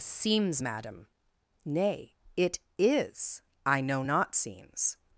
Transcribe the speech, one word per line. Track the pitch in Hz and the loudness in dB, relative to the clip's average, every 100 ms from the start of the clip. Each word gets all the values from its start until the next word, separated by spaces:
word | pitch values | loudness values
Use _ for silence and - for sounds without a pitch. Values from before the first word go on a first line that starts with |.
Seems, | - - 220 214 196 147 | -12 -4 2 4 2 0
madam! | 127 110 113 90 - _ _ _ _ _ | -4 -6 -10 -16 -20 _ _ _ _ _
nay, | 156 151 202 135 123 _ - - | -2 2 2 0 -8 _ -8 0
it | 180 - _ - | 0 0 _ 2
is; | 208 285 98 - - - _ _ 135 | 4 4 0 -8 -12 -12 _ _ 0
I | 139 | 2
know | 135 135 | 2 0
not | 135 151 - | 0 0 0
seems. | - - 92 95 - - - _ | -4 -6 -12 -16 -6 -6 -6 _